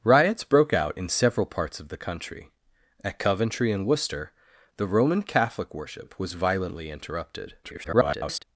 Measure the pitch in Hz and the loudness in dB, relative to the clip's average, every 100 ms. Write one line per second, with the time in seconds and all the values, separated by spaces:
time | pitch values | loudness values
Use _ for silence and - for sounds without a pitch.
0 | 110 135 175 220 - 143 151 92 78 - | 8 6 6 0 4 4 6 2 0 -4
1 | 90 - 123 - 98 - 80 - 76 - | -4 2 2 2 -2 -2 -4 -6 -14 -10
2 | - 85 - 82 78 _ _ _ _ _ | -8 -8 -10 -14 -18 _ _ _ _ _
3 | 101 - 104 95 113 - 120 101 98 147 | -8 0 0 2 0 0 0 0 0 0
4 | - 73 78 _ _ _ _ - 101 104 | -2 -6 -10 _ _ _ _ -6 0 4
5 | 139 185 202 127 117 - 87 76 76 - | 4 2 2 2 2 -2 -8 -8 -12 -14
6 | - - 92 87 92 95 90 82 78 76 | -16 -8 -8 -2 0 0 -4 -8 -10 -10
7 | - 85 82 - - - - - - 107 | -8 -8 -8 -12 -14 -16 -16 -14 2 2
8 | - - 76 - - | 2 0 -4 -8 -10